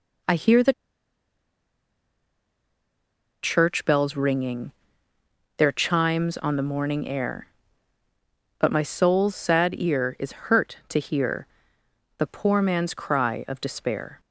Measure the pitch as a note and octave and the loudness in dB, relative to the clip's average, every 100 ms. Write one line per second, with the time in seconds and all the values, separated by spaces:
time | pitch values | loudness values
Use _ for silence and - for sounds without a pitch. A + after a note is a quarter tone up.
0 | _ _ - E3+ - A#3 B3 - _ _ | _ _ -2 2 6 6 6 0 _ _
1 | _ _ _ _ _ _ _ _ _ _ | _ _ _ _ _ _ _ _ _ _
2 | _ _ _ _ _ _ _ _ _ _ | _ _ _ _ _ _ _ _ _ _
3 | _ _ _ _ - - E3+ - - C#3+ | _ _ _ _ -2 2 2 2 0 2
4 | C#3+ C#3+ C#3 C3+ B2+ A#2+ B2+ _ _ _ | 2 0 0 0 -2 -6 -10 _ _ _
5 | _ _ _ _ _ - D3 - - E3+ | _ _ _ _ _ 0 0 2 0 2
6 | E3 E3 E3+ E3 D3+ C#3+ C#3 C#3+ C#3+ D3 | 2 2 -2 -2 -2 -2 -2 -2 -2 -2
7 | - C#3 B2 A2+ - _ _ _ _ _ | -4 -4 -4 -8 -14 _ _ _ _ _
8 | _ _ _ _ _ _ D3+ D#3 D3+ - | _ _ _ _ _ _ 0 0 -2 2
9 | F3+ F#3 G3+ G3 - E3 F3+ F3 F3 C#3 | 4 4 0 -2 0 2 2 -2 -2 0
10 | B2+ - C#3 - - A3+ - - _ D3+ | -2 -4 -10 -10 0 0 0 -12 _ -4
11 | - C#3+ B2+ - - _ _ _ _ _ | -2 -2 -2 -4 -10 _ _ _ _ _
12 | _ _ D3+ - G3+ G3+ G3 F3 E3+ - | _ _ -6 -2 0 2 2 0 -2 -6
13 | - C#3+ A#2+ A#2 - C3 C#3 - B2+ G#2+ | -2 0 0 -2 -8 -8 -8 -4 -4 -4
14 | - - _ | -8 -16 _